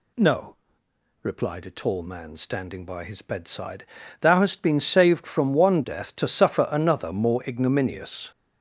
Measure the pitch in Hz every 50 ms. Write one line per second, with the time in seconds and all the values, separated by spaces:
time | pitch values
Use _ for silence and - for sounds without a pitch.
0 | _ _ _ - 214 160 123 - - - - _ _ _ _ _ _ _ _ _
1 | _ _ _ _ _ 107 92 - 123 95 85 92 85 90 _ - - 120 98 90
2 | 82 87 92 85 82 78 80 - - _ - 98 92 90 95 92 90 85 92 87
3 | 87 85 104 - - - 113 92 85 - - - 95 92 92 95 - _ - -
4 | - - - _ - 156 175 185 202 190 - _ - 170 151 147 - - - 190
5 | 180 175 170 - - - - 165 143 135 139 147 180 196 190 165 123 - 78 85
6 | - - _ - - 131 - - 202 156 - - 131 - 151 147 156 165 156 -
7 | - 82 90 98 110 117 117 123 - 139 123 117 127 127 135 143 135 107 80 78
8 | 73 - - - - - _ _ _ _ _ _